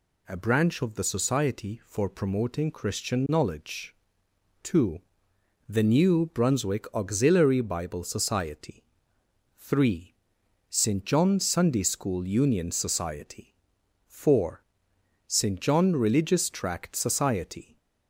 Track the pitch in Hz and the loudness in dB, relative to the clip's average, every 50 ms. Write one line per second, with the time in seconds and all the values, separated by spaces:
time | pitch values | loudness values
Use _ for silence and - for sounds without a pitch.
0 | _ _ _ _ _ - 95 90 90 110 120 139 170 175 - - 135 113 107 - | _ _ _ _ _ -12 -12 -6 0 2 2 4 2 0 0 -4 -8 -6 -4 -4
1 | 95 - - - - - 127 139 151 135 117 - - 98 110 - _ _ - - | -4 -4 -4 -4 -2 -2 0 0 0 0 -2 -4 -10 -10 -10 -12 _ _ -4 -4
2 | 101 95 - - 104 98 95 101 117 120 - - 151 156 - - - 104 95 - | -4 -4 -4 -4 -4 -2 -2 -2 -2 -2 -2 -4 -4 -4 -4 -4 -6 -4 -4 -4
3 | - - 123 127 135 135 151 165 143 95 78 73 _ - - - - - _ _ | -6 -4 -2 -2 0 0 2 0 0 0 -2 -8 _ -12 -12 -12 -14 -16 _ _
4 | _ _ _ _ _ _ _ _ _ _ _ _ _ - - 170 120 92 78 87 | _ _ _ _ _ _ _ _ _ _ _ _ _ 0 2 2 2 2 -2 -8
5 | _ _ _ _ _ _ _ _ _ _ _ _ _ - 101 110 107 107 113 139 | _ _ _ _ _ _ _ _ _ _ _ _ _ -2 0 2 4 6 6 6
6 | 175 190 175 165 165 160 _ - 117 127 139 131 - 95 98 107 - - - 113 | 6 4 4 2 0 -2 _ 0 2 2 2 0 0 -2 -4 -4 -6 -6 -6 -6
7 | 101 95 104 98 120 147 185 185 160 135 131 131 120 101 87 85 87 90 - 90 | -4 -4 -2 2 4 4 6 6 6 4 4 2 0 -2 -4 -6 -6 -6 -8 -8
8 | 87 - - - - - 113 98 87 78 76 _ - - - - _ _ _ _ | -8 -6 -4 -4 -2 -2 -2 -2 -2 -4 -8 _ -16 -20 -20 -20 _ _ _ _
9 | _ _ _ _ _ _ _ _ _ _ _ _ - - 147 139 139 120 95 82 | _ _ _ _ _ _ _ _ _ _ _ _ -4 -2 2 4 4 2 2 -2
10 | 87 _ _ _ _ _ _ _ _ _ _ _ _ _ - - - 117 101 95 | -8 _ _ _ _ _ _ _ _ _ _ _ _ _ -2 -2 0 0 0 -2
11 | - - 139 147 180 190 196 190 - - - 175 180 170 127 104 92 - - _ | -2 0 2 4 4 4 2 2 0 0 0 2 2 2 2 2 -2 -2 -4 _
12 | - 101 92 90 90 92 98 117 143 143 117 90 82 87 - - - 90 - - | -4 -4 -4 -2 -2 0 0 2 2 2 2 0 -2 -4 -6 -6 -4 -4 -4 -4
13 | 90 82 76 73 - _ - - - _ _ _ _ _ _ _ _ _ _ _ | -4 -6 -8 -10 -14 _ -20 -20 -20 _ _ _ _ _ _ _ _ _ _ _
14 | _ _ - - - 151 143 113 87 80 - - _ _ _ _ _ _ _ _ | _ _ -20 -2 2 4 4 4 2 -2 -8 -12 _ _ _ _ _ _ _ _
15 | _ _ _ _ _ _ - - - 107 95 90 - - 143 165 180 190 175 135 | _ _ _ _ _ _ -2 -2 0 0 -4 -2 0 2 4 4 4 4 2 2
16 | 113 107 113 156 165 - 185 170 - - - - - 92 87 - - - - - | 2 4 4 2 2 2 0 0 0 -4 -6 -6 -6 -6 -6 -8 -10 -10 -8 -6
17 | - 120 - - 147 139 113 90 80 _ - 85 - _ _ _ _ _ _ _ | -4 -2 -2 0 0 0 0 -2 -4 _ -12 -18 -18 _ _ _ _ _ _ _
18 | _ | _